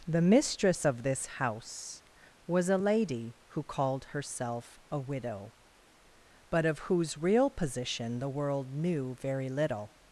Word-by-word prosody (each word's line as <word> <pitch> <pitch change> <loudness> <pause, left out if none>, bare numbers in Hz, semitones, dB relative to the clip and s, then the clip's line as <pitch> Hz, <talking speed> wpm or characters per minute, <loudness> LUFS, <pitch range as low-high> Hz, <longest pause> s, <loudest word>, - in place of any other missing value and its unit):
The 165 +1 +3
mistress 195 - +6
of 125 -5 +2
this 135 0 0
house 120 -1 -5 0.5
was 180 +2 +3
a 195 - +6
lady 190 - +1
who 155 - -5
called 135 -2 -1
herself 125 -4 -6
a 150 - -1
widow, 120 -6 -7 1.0
but 165 -1 +3
of 160 -2 +2
whose 165 -5 0
real 225 - +5
position 125 - -3
the 140 - -3
world 140 -1 -2
knew 145 -4 -2
very 135 -1 -3
little. 130 -6 -2
140 Hz, 135 wpm, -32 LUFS, 125-170 Hz, 1.0 s, mistress